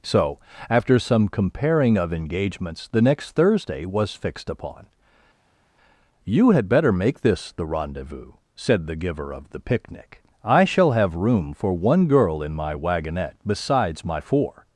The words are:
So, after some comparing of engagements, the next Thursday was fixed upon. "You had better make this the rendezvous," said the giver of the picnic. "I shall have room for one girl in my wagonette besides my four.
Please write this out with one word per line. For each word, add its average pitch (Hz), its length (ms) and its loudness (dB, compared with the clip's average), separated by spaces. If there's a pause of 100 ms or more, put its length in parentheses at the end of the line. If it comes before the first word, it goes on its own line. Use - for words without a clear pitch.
So, 73 360 0 (300)
after 120 280 4
some 110 320 2
comparing 123 680 0
of 87 160 -2
engagements, 85 760 -6
the 113 140 2
next 131 300 2
Thursday 156 540 0
was 98 300 -4
fixed - 340 -8
upon. - 380 -12 (1400)
"You 190 280 4
had 123 180 2
better 127 240 4
make 92 260 0
this - 320 0
the 87 140 -8
rendezvous," 73 680 -8 (220)
said 92 320 0
the 82 80 -6
giver 76 380 -6
of 67 160 -14
the - 100 -14
picnic. - 640 -8 (220)
"I 135 180 4
shall 185 300 4
have 98 240 2
room 92 360 0
for 95 200 -2
one 131 340 2
girl 104 340 2
in 76 120 -6
my 76 220 -6
wagonette 82 600 -4 (100)
besides 104 600 -2
my 78 160 -4
four. - 440 -2 (100)